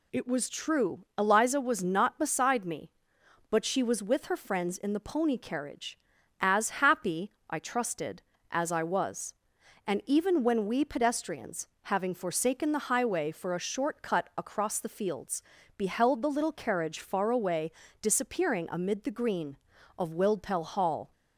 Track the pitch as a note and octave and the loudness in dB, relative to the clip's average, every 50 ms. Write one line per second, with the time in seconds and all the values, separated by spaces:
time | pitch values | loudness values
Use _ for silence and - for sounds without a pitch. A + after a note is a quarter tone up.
0 | _ _ - B3+ - B3 B3 B3+ - - - - - - D#4+ D4 A3+ E3 - F3 | _ _ -6 -6 -2 -2 -2 -2 -2 -2 -6 -6 -2 0 2 2 2 0 0 -6
1 | - _ _ - G#3 G#3 G#3 G#3 A#3+ B3+ C4 C#4+ B3 B3 A#3+ F#3 F3+ F3+ F#3+ G3 | -14 _ _ 0 6 8 8 8 8 6 2 -2 0 0 -2 0 0 2 4 4
2 | A#3 - - - D#4 C#4+ - C#4+ B3+ C4 C4+ A#3+ F#3 F3 D#3+ - - - _ _ | 4 2 2 -2 -2 0 2 2 2 2 2 0 -2 -4 -8 -8 -10 -18 _ _
3 | _ _ _ _ _ - - _ _ _ - A3 - - - C4+ B3+ A3+ A#3+ - | _ _ _ _ _ -20 -20 _ _ _ 0 0 2 2 0 0 2 2 0 0
4 | G#3 F#3 C4 D#4 - - F#4 - - - G3+ F3+ F3 F3 F3+ - - G3+ G#3 - | 2 0 0 0 0 -4 -6 -6 -2 -2 -2 0 0 -2 -4 -4 -4 -4 -4 -4
5 | _ - - D4+ E4 D#4 C4 A#3 - - F3+ D3 C#3+ C#3+ - _ - - - _ | _ -4 -2 0 2 2 0 -2 -4 -6 -6 -6 -6 -8 -12 _ -14 -14 -14 _
6 | _ _ _ _ _ _ _ _ - F#3+ F#3+ G#3+ A3+ - - - C#4 C#4 D#4 - | _ _ _ _ _ _ _ _ 2 4 4 4 2 -2 0 4 4 4 4 4
7 | - G3 D#3+ D#3+ F#3+ - _ _ _ - D#3+ D#3 - - - A#3+ A#3 - - - | 0 -4 -2 -2 -6 -8 _ _ _ -8 -8 -8 -8 -4 -4 -2 -2 -2 -4 -6
8 | E3 A2+ G2 - _ _ _ _ _ _ - E3+ E3+ E3 F3 E3 E3 E3 F#3 G3 | -6 -6 -8 -10 _ _ _ _ _ _ -2 -2 0 2 0 0 0 0 0 0
9 | D#3+ G2 G2 - - - - _ _ _ _ _ _ - - _ _ - G3 G3+ | 0 -2 -4 -8 -12 -12 -14 _ _ _ _ _ _ -20 -20 _ _ -2 -2 -2
10 | - - C#4 D#4 E4 G4 F4+ D#4 A3+ A#3+ A#3+ A3+ G#3 G3+ A#3+ C4+ D4+ - - C#4+ | 0 2 2 4 4 4 2 4 4 4 2 2 0 0 0 -2 -2 -2 0 2
11 | A#3 A#3 A#3 - - - E3 C3 A2 - - - - _ _ _ _ - G3+ F#3+ | 2 2 2 0 -6 -8 -10 -10 -10 -12 -12 -12 -12 _ _ _ _ -2 -2 0
12 | F3+ F#3 F3 - - F3+ - - - B3 C4 - E4 D4+ D4+ C#4 - - B3 B3 | 0 -2 -4 -4 -6 -4 -2 2 0 0 0 2 0 0 0 -2 0 0 0 2
13 | B3 A#3 F#3+ E3 D3 D#3 D#3+ - - F#3 F3+ F3 - - - C4 C4+ D4+ - _ | 2 2 0 0 -2 -2 -6 -6 -4 -4 -4 -2 -4 -4 -2 -2 -2 -2 -4 _
14 | - - A3 F3+ - - _ - - - - - G3+ G#3+ - - - A3 - - | -4 0 0 0 0 -2 _ -10 -10 -6 -4 -2 -2 -2 -2 -6 -6 -8 -8 -4
15 | G#3+ F3+ D3 A#2 - - - - _ - - - - _ _ - G3+ F#3 - - | -4 -4 -4 -6 -8 -8 -10 -10 _ -14 -20 -20 -20 _ _ -4 -4 -4 2 4
16 | A#3 B3 D4 A3+ A3+ D4+ C#4 D4 D4+ D#4+ D4+ - - A#3 G3+ F3 D#3+ D#3+ D#3+ - | 4 4 4 2 0 -2 0 0 0 -2 -2 -4 -2 -2 0 0 -2 -4 -6 -10
17 | - - - F#3+ G3+ A3 A#3+ B3+ G#3 F#3 E3+ D#3+ D#3 E3 _ - - - _ _ | -8 -4 -2 0 2 2 0 2 2 2 0 0 0 -4 _ -14 -20 -20 _ _
18 | - G#3+ - - B3+ _ - - F#4 E4+ A#3+ F3+ E3 - - E3+ F3+ F#3+ G#3+ G3+ | 0 0 2 2 0 _ -2 0 0 2 0 0 -2 -4 -4 -4 -2 -2 -2 -2
19 | _ C#4 G#3 - A#3+ A#3 G3 F3 D#3 C#3+ C#3+ _ _ _ _ - - - _ - | _ -8 -6 -2 -2 -2 -2 -2 -4 -8 -10 _ _ _ _ -20 -20 -20 _ -6
20 | F#3 D#3+ D#3+ E3 F#3+ G#3 A3 G3 - - G3+ E3+ D#3+ - - G3+ F#3 E3 D3 A2+ | -6 -4 0 2 2 2 2 0 -2 -2 -2 -2 -2 -4 -2 0 2 2 0 -2
21 | - _ _ _ _ _ _ | -6 _ _ _ _ _ _